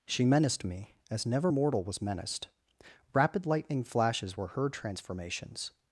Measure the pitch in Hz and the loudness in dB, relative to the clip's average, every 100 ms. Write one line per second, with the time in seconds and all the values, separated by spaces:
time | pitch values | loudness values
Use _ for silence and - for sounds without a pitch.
0 | - - 123 143 147 - 95 90 104 _ | -4 2 6 6 4 2 -4 -6 -10 _
1 | _ 110 117 127 180 139 143 120 92 - | _ -4 0 2 2 4 4 2 -2 -4
2 | 101 92 90 - - _ _ _ - - | -2 -4 -6 -8 -10 _ _ _ -20 -20
3 | _ 135 156 202 165 156 - 139 120 123 | _ 2 2 0 0 -2 0 -4 0 2
4 | 113 113 98 95 92 - 139 139 107 95 | 2 2 -6 -6 -6 -2 -2 -2 -6 -8
5 | - 90 87 - - - - _ _ | -8 -8 -6 -8 -10 -12 -12 _ _